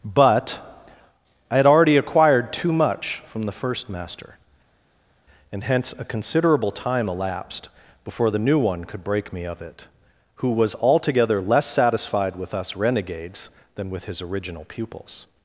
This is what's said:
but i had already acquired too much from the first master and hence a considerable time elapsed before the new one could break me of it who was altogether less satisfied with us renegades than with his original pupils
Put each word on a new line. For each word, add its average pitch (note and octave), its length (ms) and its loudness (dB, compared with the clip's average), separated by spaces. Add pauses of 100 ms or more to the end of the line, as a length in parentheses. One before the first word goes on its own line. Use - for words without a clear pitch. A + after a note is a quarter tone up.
but - 840 2 (600)
i B2 80 0
had C3+ 80 4
already D3+ 320 8
acquired C#3 560 4
too E3+ 200 -2
much D3+ 520 -2
from A2 180 -8
the G#2 80 -4
first - 380 -8
master - 500 -12 (1120)
and G2 120 -8
hence B2+ 340 0
a A2 60 -10
considerable B2+ 680 0
time B2 360 -2
elapsed F#2 640 -6 (340)
before A2 280 -2
the G#2 80 -2
new C#3 180 2
one F#2 260 -2
could F2+ 200 -12
break G2+ 280 -4
me F2 140 -8
of F2 160 -10
it - 240 -16 (540)
who B2+ 120 0
was A2 240 2
altogether A#2+ 680 2
less A#2 240 2
satisfied A2 720 0
with F2+ 180 -8
us F#2+ 220 -8
renegades F#2 760 -4 (240)
than G2 160 -8
with F#2 160 -8
his F2+ 160 -8
original F2+ 420 -8
pupils - 600 -12 (180)